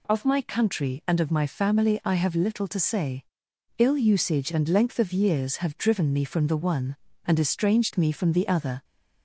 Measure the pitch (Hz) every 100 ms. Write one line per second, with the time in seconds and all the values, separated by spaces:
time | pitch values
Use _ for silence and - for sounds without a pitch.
0 | - 214 269 277 - 233 220 - 139 131
1 | - 175 151 156 147 - 202 214 220 214
2 | 196 185 180 170 196 - 196 196 - 214
3 | 139 131 _ _ _ _ _ - 247 294
4 | 220 196 - 151 135 165 151 190 240 -
5 | 185 185 202 147 135 - 170 - 220 214
6 | 151 143 143 165 151 156 180 147 127 139
7 | - - - 160 151 - 202 226 226 -
8 | 156 156 170 170 196 175 139 127 _ _
9 | _ _